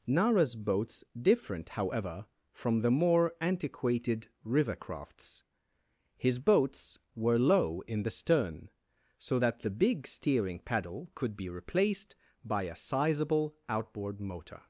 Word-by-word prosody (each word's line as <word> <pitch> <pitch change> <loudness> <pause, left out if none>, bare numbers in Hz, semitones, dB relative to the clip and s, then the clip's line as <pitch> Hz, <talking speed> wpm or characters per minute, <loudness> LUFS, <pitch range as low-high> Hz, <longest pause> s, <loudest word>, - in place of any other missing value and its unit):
Nara's 170 - +4
boats 105 0 -2 0.2
different, 105 - +2
however, - - -3 0.3
from 115 -2 0
the 120 0 +3
more 170 +3 +4
antiquated 120 -10 -1 0.2
river 140 +7 +2
crafts. - - -9 0.7
His 125 -1 +1
boats 140 -5 +3 0.2
were 115 +1 +3
low 125 - +4
in 105 -3 -2
the 115 - -2
stern, 120 - +1 0.5
so 130 - 0
that 120 -1 +2
the 110 - -2
big 195 - +1
steering 105 - 0
paddle 115 - -4
could 120 -6 -3
be 95 -3 -6
replaced 190 - -1 0.3
by 105 -3 -1
a 85 -2 -6
sizable 155 +2 +1
outboard 105 -2 -4
motor. 90 -5 -9
120 Hz, 125 wpm, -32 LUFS, 105-155 Hz, 0.7 s, Nara's